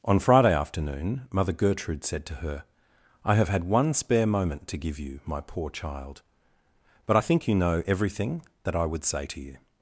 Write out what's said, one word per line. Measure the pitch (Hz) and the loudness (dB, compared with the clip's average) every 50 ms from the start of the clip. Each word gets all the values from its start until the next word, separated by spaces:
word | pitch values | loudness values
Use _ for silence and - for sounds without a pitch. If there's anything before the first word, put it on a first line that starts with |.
| - | 2
On | - 101 | 2 2
Friday | 95 - - 123 135 131 107 | 4 6 6 6 8 8 6
afternoon | 85 73 73 - - 85 76 73 69 69 78 95 123 135 127 - | 4 4 0 -2 -4 -4 -4 -4 -4 -4 -4 -4 -6 -6 -8 -4
Mother | - 95 95 90 | 0 0 0 0
Gertrude | 87 - 101 98 98 - - - 80 69 - | 0 2 2 2 2 0 -4 -6 -8 -6 -6
said | - 87 78 73 | -8 -8 -8 -8
to | - 80 | -10 -10
her: | 69 80 78 73 69 - _ _ _ _ _ _ _ _ _ _ _ - | -8 -6 -6 -6 -8 -12 _ _ _ _ _ _ _ _ _ _ _ 0
"I | 110 104 | 2 4
have | 110 107 85 | 4 4 2
had | 98 92 85 | 2 -2 0
one | 90 104 120 139 160 143 | 2 2 2 2 2 -2
spare | - - - 123 113 113 | -4 0 2 2 2 4
moment | 110 104 101 95 85 73 71 - - | 2 2 0 0 -2 -2 -4 -8 -10
to | - | -10
give | 76 73 80 73 | -6 -6 -6 -6
you, | 73 73 69 67 67 _ | -6 -8 -10 -10 -10 _
my | 80 76 71 | -8 -8 -8
poor | 71 - - 90 80 71 | -8 -8 -8 -8 -8 -8
child. | - - - 78 71 69 67 69 71 - _ _ _ _ _ _ _ _ _ _ _ _ _ _ _ _ _ | -8 -8 -10 -8 -8 -10 -12 -14 -16 -18 _ _ _ _ _ _ _ _ _ _ _ _ _ _ _ _ _
But | - 107 | 4 4
I | 110 | 4
think | - - 170 165 - - | 4 4 2 2 2 2
you | 107 | 2
know | 95 90 87 82 85 - | 4 4 2 2 0 2
everything | - 98 92 104 98 - - 101 120 160 170 - - _ _ _ | 0 0 0 0 -2 -2 -4 -4 -4 -4 -8 -10 -16 _ _ _
that | 92 82 | -4 -2
I | 85 85 | 0 -2
would | 80 80 78 - | -2 -2 -4 -4
say | - - 71 76 | -4 -6 -6 -8
to | 71 - 73 | -8 -10 -12
you? | 69 69 67 - _ _ _ _ | -12 -14 -16 -18 _ _ _ _